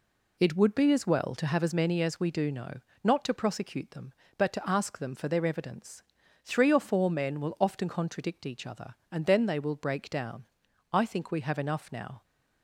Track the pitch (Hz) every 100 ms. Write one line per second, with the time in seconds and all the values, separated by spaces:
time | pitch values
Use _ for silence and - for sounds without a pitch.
0 | _ _ _ _ 180 160 208 214 285 285
1 | - 156 - 127 143 165 165 165 165 175
2 | 165 - 175 160 147 131 - - _ _
3 | 202 277 - - 220 - 196 - - -
4 | 131 _ _ - 190 - - 190 196 -
5 | 131 - 147 170 165 156 135 - - -
6 | _ _ _ _ - - 269 302 - 190
7 | 185 160 139 147 147 - 190 - 175 -
8 | 165 - 170 - 143 120 120 113 120 -
9 | _ 170 156 202 226 151 147 147 143 139
10 | - 151 117 117 - _ _ _ _ 180
11 | 226 185 - 165 139 147 143 151 - 120
12 | 117 127 _ _ _ _